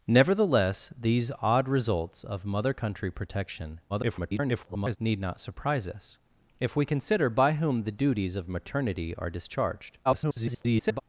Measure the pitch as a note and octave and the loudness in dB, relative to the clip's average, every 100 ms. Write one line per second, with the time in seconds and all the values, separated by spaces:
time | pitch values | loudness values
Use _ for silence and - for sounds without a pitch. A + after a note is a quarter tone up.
0 | - A#2+ C#3 G3 G3+ B2 F#2 G2 - - | 6 6 6 4 4 4 4 0 -8 -2
1 | A2+ A#2+ A2+ - G#2+ A#2+ C3 C3+ A2+ F2+ | 2 2 0 -2 2 2 2 0 2 0
2 | E2+ - - G2+ G2+ G2+ B2 C3+ A2 G2 | -2 -8 -8 -6 -2 0 0 -2 -4 -2
3 | F#2+ - G2+ G2+ F#2+ - D#2+ D#2+ _ G#2 | -6 -6 -6 -4 -6 -8 -10 -12 _ -2
4 | A2 G2 F2 G#2 C#3 B2 - G2+ G2+ G#2 | -2 -4 -4 -2 0 -2 -4 -4 -4 0
5 | A2+ G2+ F#2+ F2+ - - D3+ C#3+ F#2 - | 0 0 -2 -6 -12 -6 -2 -2 -4 -10
6 | - - _ _ _ _ B2 D3 C#3+ C#3+ | -14 -20 _ _ _ _ -2 0 0 0
7 | - G#3 C3+ A2+ C#3 D#3 D#3+ A#2+ G#2+ G#2 | 0 2 4 4 4 4 2 0 -2 0
8 | C#3 G#2+ F#2+ F#2+ F2 F#2+ - C#3 B2 F2 | 2 2 0 -2 -4 -6 -4 -2 -2 -2
9 | E2 E2+ F2 F2 - - G2+ - - _ | -4 -4 -6 -6 -6 -4 -2 -4 -14 _
10 | - C#3+ D#3 A#2 A2+ A#2+ A#2+ A2+ - G#3+ | 0 2 0 -2 -4 -2 2 2 2 -2